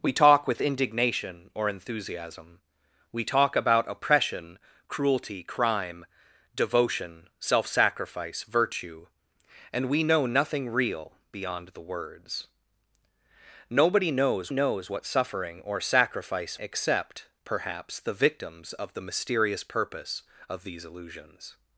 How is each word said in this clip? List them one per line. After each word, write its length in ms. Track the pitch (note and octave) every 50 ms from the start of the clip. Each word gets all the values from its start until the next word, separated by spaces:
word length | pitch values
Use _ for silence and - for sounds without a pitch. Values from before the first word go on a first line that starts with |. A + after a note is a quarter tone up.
| -
We 100 | C#3 B2+
talk 340 | - D#3 D3 D3 C#3+ -
with 160 | - A#2+ -
indignation 880 | C#3 D3 C#3 B2+ C3+ A2 A2 A#2 B2 B2 - - - F#2+ F2 F2 E2+ - _
or 140 | G#2+ G#2+ G#2
enthusiasm; 920 | G2 F#2+ - - A#2 A2 F#2+ - F2 E2+ E2+ E2 E2 - D#2+ E2 F2 - _ _ _ _ _ _ _ _ _ _
we 140 | - A#2 A#2
talk 280 | - - C3+ C#3+ C3+ -
about 320 | C3+ A#2 A#2+ A#2 A2+ -
oppression, 720 | - G#2 - - - D3+ C#3+ - - G#2+ F2+ E2+ E2+ F2 - _ _ _ _ _ _
cruelty, 560 | - - C#3 C#3 C3+ A#2+ - - G#2 F#2 F2
crime, 640 | - - - A#2+ A#2 A2 G2+ F#2 F2 E2+ F2 E2+ _ _ _ _ _ _ _ _ _ _
devotion, 720 | - A#2+ G#2+ - A#2+ A#2+ A#2+ - - F#2 E2+ E2 E2 E2 _ _ _
self 300 | - - C3 A#2 G2+ -
sacrifice, 760 | - B2+ A2+ G2+ - - F#2+ - - - E2+ E2+ E2 - -
virtue, 640 | G#2+ G#2+ A#2+ A#2 A2 - - - E2+ D#2+ D#2+ E2+ _ _ _ _ _ _ _ _ _ - - - - -
and 160 | B2+ C3 B2
we 120 | C#3+ D#3
know 240 | D#3+ D#3 D#3+ D#3+ C3+
nothing 440 | A#2+ A#2+ C3+ D3+ - - C#3+ C3+ A#2+
real 420 | A2+ B2 B2+ A2 F2 D#2 D#2 - _ _ _ _
beyond 400 | - G2+ F#2 F2+ F2+ F2 F2 E2+ _
the 80 | F2
words. 680 | E2 F2 F2+ F2 D#2+ D#2 E2 E2+ F2+ F2+ - - - _ _ _ _ _ _ _ _ _ _ _ _ _ _ _ _ _ _ _ - - - - - _
Nobody 400 | A#2 C3 D3+ F3+ F#3 G#3 F#3 E3
knows 440 | C#3 B2+ C3+ C3+ A2+ F#2+ F2 -
knows 420 | C3+ C3 C#3+ C3+ A2+ G2 F2+ -
what 160 | F#2+ F#2 -
suffering 540 | - - C3+ B2+ - - F#2+ F2+ E2+ E2+ F2
or 200 | - G#2 G2+ F#2+
sacrifice 760 | - - - B2+ B2 - - G2 F2 - - F#2 F2 - -
except, 720 | - G#2+ G#2 - - - D#3+ C3 G2 - _ - - - _ _ _ _
perhaps 560 | - A2 G2 - F#2+ F2 F2 - - - -
the 140 | _ A#2 G2+
victims 600 | G2 C3 D3+ - _ - E2+ E2 E2 E2 - -
of 200 | - G2+ F#2+ _
the 80 | -
mysterious 600 | F#2 F#2 - - - - B2 A2+ A2 G#2 G2+ F#2 -
purpose 600 | - - A#2 G#2 - - E2 - - - - _ _ _ - - -
of 140 | F#2 F2+ F2
these 200 | G2 F2 E2 E2+
illusions. 720 | D#2+ E2+ F2+ F2 E2 E2 D#2+ D2+ D#2+ D#2+ _ - - - _ _ _ _